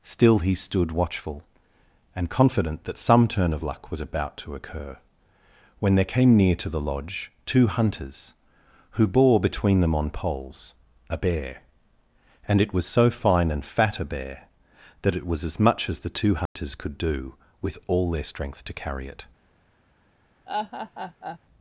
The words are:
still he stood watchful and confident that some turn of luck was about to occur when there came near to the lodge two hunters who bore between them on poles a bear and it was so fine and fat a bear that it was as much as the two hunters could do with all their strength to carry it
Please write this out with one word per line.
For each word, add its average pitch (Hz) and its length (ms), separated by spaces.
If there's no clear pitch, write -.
still 113 360
he 92 160
stood 87 360
watchful 80 540
and 90 160
confident 87 540
that - 140
some 120 280
turn 87 260
of 78 120
luck - 280
was 73 100
about 73 380
to 73 160
occur 69 420
when 98 160
there 95 100
came 127 320
near 92 180
to - 140
the 76 120
lodge 71 500
two 127 220
hunters 101 680
who 110 160
bore 123 320
between 95 420
them 82 140
on 76 160
poles 67 640
a 80 80
bear 76 480
and 101 120
it 104 120
was 90 140
so 120 220
fine 87 440
and 76 120
fat - 360
a 80 40
bear 67 440
that 95 120
it 87 120
was 82 180
as 80 160
much - 280
as 87 120
the - 100
two 101 240
hunters 76 400
could 73 240
do 67 380
with 85 260
all 90 240
their 76 140
strength - 400
to - 80
carry 67 340
it - 200